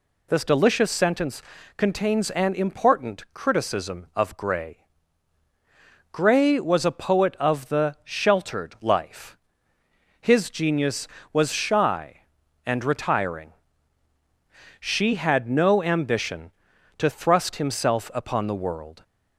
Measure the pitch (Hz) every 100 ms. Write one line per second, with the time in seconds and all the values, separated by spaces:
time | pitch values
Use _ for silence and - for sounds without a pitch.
0 | _ _ _ 160 - 139 214 - 214 -
1 | 175 170 156 - - - - - 202 185
2 | 214 220 208 170 190 185 185 - 240 262
3 | 120 101 - - - 170 - 107 92 87
4 | 87 - 107 - 101 90 80 - _ _
5 | _ _ _ _ _ _ _ _ _ _
6 | _ - 196 262 285 285 156 170 170 -
7 | - 190 190 - 147 147 135 147 151 143
8 | - - 208 196 - 107 82 - 110 95
9 | 78 - - _ _ _ _ _ _ _
10 | _ _ - 240 180 - 160 147 143 127
11 | - - - 151 151 - - 214 160 87
12 | 73 - _ _ _ _ - 123 123 143
13 | - 127 92 80 78 _ _ _ _ _
14 | _ _ _ _ _ - - _ - -
15 | 214 202 160 135 117 135 180 202 170 170
16 | 127 113 - 82 82 _ _ _ _ -
17 | 151 - - 175 - - 143 - 131 117
18 | - 123 - 117 104 101 92 82 78 78
19 | _ _ _